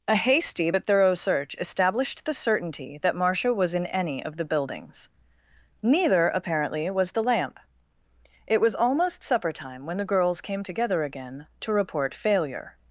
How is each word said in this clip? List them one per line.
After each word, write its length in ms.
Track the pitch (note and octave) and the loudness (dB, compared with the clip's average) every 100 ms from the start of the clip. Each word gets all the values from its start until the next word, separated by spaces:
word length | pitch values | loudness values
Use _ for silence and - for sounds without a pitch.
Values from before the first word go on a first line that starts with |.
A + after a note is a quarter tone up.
| - | 2
A 80 | |
hasty 560 | G#3 B3 C#4+ - - E3 | 2 4 2 2 0 0
but 180 | F#3 - | 2 2
thorough 280 | G3+ F#3+ | 4 6
search 420 | F3+ - D3+ C#3+ - | 4 0 0 -2 -4
established 640 | - - F#3 G#3+ C4 - | -2 2 2 2 -4 -4
the 80 | - | -4
certainty 680 | D4 A#3+ G#3+ E3+ D3+ B2+ C#3+ | -2 0 0 -2 -8 -10 -2
that 180 | F3+ E3+ | -2 2
Marcia 360 | F3+ F#3 B3 | 0 2 0
was 220 | A3+ F3+ | 2 0
in 100 | F3 F3 | 0 -2
any 380 | F#3+ F3 C3+ | -2 -2 -4
of 120 | - D#3+ | -6 -6
the 80 | |
buildings. 640 | D#3 D#3 C3+ F2 D#2 - - _ _ _ _ - _ _ | -2 -2 -2 -8 -10 -14 -14 _ _ _ _ -20 _ _
Neither, 460 | A3 D#4+ F4 F3+ E3+ | 2 2 4 4 2
apparently, 600 | - F3+ D#3+ D3 D#3 E3 | 0 -2 -2 -2 -2 -2
was 240 | F#3+ F#3 | 0 0
the 100 | A3+ | 0
lamp. 360 | A3 A3 C3+ - _ _ _ _ _ _ - _ - | 0 0 -2 -8 _ _ _ _ _ _ -20 _ -2
It 140 | A3 | 2
was 140 | A3+ | 2
almost 500 | - A#3+ C#4+ F4+ - | 2 0 2 0 -2
supper 280 | - B3 E3 | 0 0 0
time 360 | D3+ C#3 B2+ C#3+ | -6 -10 -10 -6
when 100 | F#3 | -6
the 80 | |
girls 360 | G3 G3 F3+ F3 | 0 2 2 0
came 220 | - G3 | -6 -6
together 400 | G3 F#3 A#3 F3 | -6 -4 0 0
again 440 | D3 C#3 B2+ C3+ D3+ _ | -2 -6 -10 -12 -16 _
to 120 | - | -2
report 400 | G#3 G3 D#3+ C3+ | 0 0 -2 -2
failure. 640 | - G#3+ G3+ D3 A2 - _ _ | -2 0 2 0 -6 -12 _ _